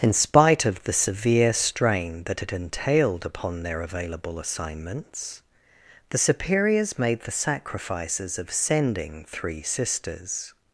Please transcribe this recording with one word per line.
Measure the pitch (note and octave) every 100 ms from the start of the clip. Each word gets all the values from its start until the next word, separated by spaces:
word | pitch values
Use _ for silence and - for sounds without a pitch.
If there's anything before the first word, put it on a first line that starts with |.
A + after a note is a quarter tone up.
In | A#2
spite | G2 - C#3+ D#3 D#3
of | A2+ F#2+
the | -
severe | - - G2 A#2 A#2 A#2
strain | A2+ - - A#2 G2 E2+ E2
that | F2 F#2+
it | -
entailed | F#2 F2 - - D3+ C3 F2 -
upon | - F#2 F2
their | E2+ D#2+
available | E2+ F2+ F2 E2 E2+ E2
assignments, | - - D#2+ D#2 E2 B2 - - - - _ _ _ _ - - _
the | -
Superiors | - C#3+ D#3 F#3+ G#3 G#3+ G#3+ -
made | A#2+ A#2
the | -
sacrifices | - - C#3 - G2 - F2 E2 - F#2+ -
of | F2
sending | - - D#3 C3+ F#2+ D#2 D#2 D#2+
three | - F2 D#2
Sisters. | - - A#2+ - - E2 F#2 - - _ _